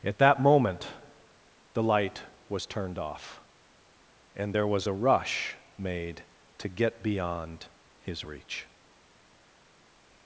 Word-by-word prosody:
At 100 - -2
that 140 0 +8
moment 130 -10 +6 0.9
the 115 - +1
light 105 -3 +2 0.3
was - - -3
turned 95 -3 -6
off, 75 - -9 0.9
and 100 0 -4
there 105 0 +2
was 105 0 0
a 100 - 0
rush 120 +7 +2 0.2
made 90 -3 -6 0.4
to 100 - -5
get 115 +4 -1
beyond 85 -6 -4 0.3
his 85 -3 -7
reach. 75 -2 -9
100 Hz, 110 wpm, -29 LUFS, 90-110 Hz, 0.9 s, that